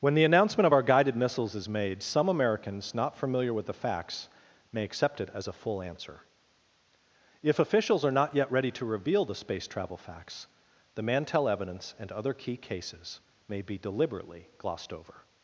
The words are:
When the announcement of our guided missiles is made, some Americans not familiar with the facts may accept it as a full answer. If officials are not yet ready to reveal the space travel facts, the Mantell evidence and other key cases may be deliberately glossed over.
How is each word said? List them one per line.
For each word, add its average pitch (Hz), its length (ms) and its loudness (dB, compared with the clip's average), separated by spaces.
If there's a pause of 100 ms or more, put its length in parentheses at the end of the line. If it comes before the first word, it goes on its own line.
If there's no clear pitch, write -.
When 143 140 4
the 156 80 8
announcement 170 420 6
of 156 80 8
our 139 100 8
guided 131 360 6
missiles 120 360 0
is 98 140 -6
made, 101 340 -2
some 156 280 2
Americans 110 640 0
not 120 240 -2
familiar 127 340 -2
with 107 140 -4
the - 80 -6
facts - 560 -6 (420)
may 113 100 -4
accept - 380 -2
it 95 140 -4
as 98 120 -8
a 98 60 -8
full 101 300 -6
answer. 82 400 -14 (1200)
If 151 180 2
officials 202 460 2
are 135 60 4
not 139 220 2
yet 139 160 2
ready 127 220 2
to 123 140 -8
reveal 120 400 0
the 101 100 -6
space - 320 -6
travel 92 300 -8
facts, - 500 -16 (480)
the 110 60 -6
Mantell 135 480 0
evidence 92 500 -6
and 98 140 -12
other 110 180 -4
key 123 240 -8
cases - 640 -12 (300)
may 101 120 -6
be 98 160 -8
deliberately 95 680 -6 (100)
glossed 90 360 -8
over. - 320 -18 (180)